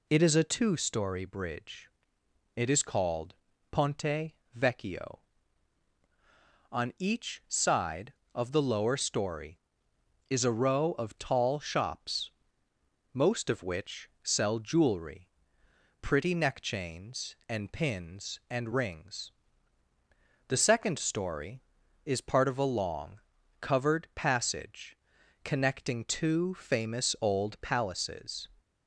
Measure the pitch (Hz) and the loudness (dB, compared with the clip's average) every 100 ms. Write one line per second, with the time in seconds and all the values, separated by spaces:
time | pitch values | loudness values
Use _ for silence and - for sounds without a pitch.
0 | _ 151 170 151 160 - 226 165 - 117 | _ 6 6 6 2 0 0 2 0 -2
1 | 98 92 92 98 90 76 - - - _ | -2 -4 -6 -4 -4 -6 -12 -18 -18 _
2 | _ _ _ _ _ - 120 147 - 104 | _ _ _ _ _ -2 2 2 2 2
3 | 90 82 87 - _ _ _ - 143 143 | 2 0 -6 -16 _ _ _ 0 0 0
4 | 151 151 160 _ _ 117 127 - 98 87 | -4 -4 -6 _ _ 2 2 2 -8 -8
5 | - - _ _ _ _ _ _ _ _ | -10 -14 _ _ _ _ _ _ _ _
6 | _ _ _ _ _ _ _ 120 120 - | _ _ _ _ _ _ _ -2 -2 -2
7 | 185 233 - - _ - - 135 87 80 | -2 -2 -6 -12 _ 0 2 2 2 -6
8 | 107 _ _ - 120 151 139 107 110 139 | -10 _ _ -4 2 2 4 2 2 0
9 | - 123 98 78 73 87 _ _ _ _ | -2 -2 -2 -4 -10 -16 _ _ _ _
10 | _ _ _ 131 123 110 135 135 160 - | _ _ _ 2 2 4 2 2 0 -2
11 | 113 - - 127 123 147 - 151 98 - | -6 -8 0 2 4 0 -2 0 0 -4
12 | - - - _ _ _ _ _ _ _ | -8 -6 -8 _ _ _ _ _ _ _
13 | _ 127 160 233 - 117 90 90 - - | _ 2 2 2 -2 -4 -2 -4 -6 -14
14 | - _ - - 104 113 110 165 147 92 | -16 _ -2 0 0 -2 2 4 6 4
15 | 80 - - _ _ _ _ _ _ _ | -4 -14 -20 _ _ _ _ _ _ _
16 | - 143 175 175 147 - - 104 87 82 | 2 2 4 2 0 0 -6 -4 -6 -10
17 | 101 131 - - - 110 98 - 160 95 | -12 -10 -10 -12 -6 -4 -4 -2 -2 -2
18 | 82 95 - - _ 123 117 123 113 78 | -8 -12 -12 -12 _ -6 0 0 0 -6
19 | 76 - - _ _ _ _ _ _ _ | -14 -14 -14 _ _ _ _ _ _ _
20 | _ _ _ _ - 131 - 226 220 147 | _ _ _ _ -4 2 4 4 2 -2
21 | - 110 92 76 80 131 _ _ _ _ | -4 -2 -4 -4 -8 -12 _ _ _ _
22 | - 127 - 131 135 131 139 117 92 78 | -4 -4 2 2 4 2 0 2 0 -2
23 | 78 101 _ _ _ _ - 135 143 160 | -8 -16 _ _ _ _ 0 2 4 0
24 | - - 151 123 - 76 - - - - | -4 -2 2 2 0 -4 -10 -16 -18 -20
25 | _ _ _ _ - 139 131 - - 120 | _ _ _ _ -4 2 2 0 -4 -4
26 | 113 - 160 160 180 180 - 120 110 117 | -4 -2 0 2 0 -4 0 0 0 -2
27 | - - 110 98 104 - - 123 104 87 | -2 0 2 2 0 -4 -2 0 0 -4
28 | - - - - - - _ _ | -6 -8 -12 -12 -14 -20 _ _